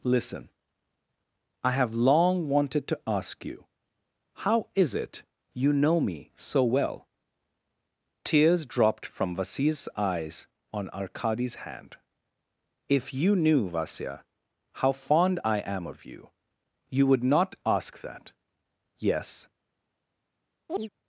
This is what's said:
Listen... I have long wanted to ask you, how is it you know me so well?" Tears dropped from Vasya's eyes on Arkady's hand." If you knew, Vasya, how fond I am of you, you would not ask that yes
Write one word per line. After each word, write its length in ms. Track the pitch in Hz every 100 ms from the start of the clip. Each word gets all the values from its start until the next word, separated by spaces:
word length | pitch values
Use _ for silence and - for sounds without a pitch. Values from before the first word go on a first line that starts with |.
Listen... 460 | 127 123 - 82 58 _ _ _ _ _ _ _ _ _ _ _
I 80 | 127
have 220 | 127 120
long 560 | 113 120 151 180 185 151
wanted 380 | 143 143 151 -
to 100 | -
ask 400 | - 101 - -
you, 200 | 80 - _ _ _ _ _ _ _
how 360 | - 196 226 -
is 220 | - 156
it 260 | 98 60 - _ _ _
you 180 | 127 139
know 300 | 143 147 170
me 300 | 117 78 -
so 280 | _ - -
well?" 420 | 123 131 113 - _ _ _ _ _ _ _ _ _ _ _ _
Tears 420 | - 151 156 175
dropped 400 | 139 - 110 -
from 300 | - - 92
Vasya's 520 | 87 92 - 147 151 -
eyes 520 | - 101 87 80 - - _ _
on 160 | 107 98
Arkady's 720 | 98 95 - 113 110 123 -
hand." 360 | - 60 - - _ _ _ _ _ _ _ _ _
If 240 | 139 -
you 220 | 131 180
knew, 340 | 202 156 151 95
Vasya, 540 | 85 82 - 67 69 _ _ _ _ _ -
how 100 | 135
fond 480 | 135 - 156 185 185
I 140 | 110 107
am 260 | - 95
of 180 | 82 69
you, 280 | - 55 - _ _ _ _ _ _
you 160 | 127
would 180 | 135 131
not 300 | 123 151 180 -
ask 380 | 117 98 - -
that 300 | - - - _ _ _ _ _ _ _
yes 500 | 104 80 - - - _ _ _ _ _ _ _ _ _ _ _ _ 294 214 _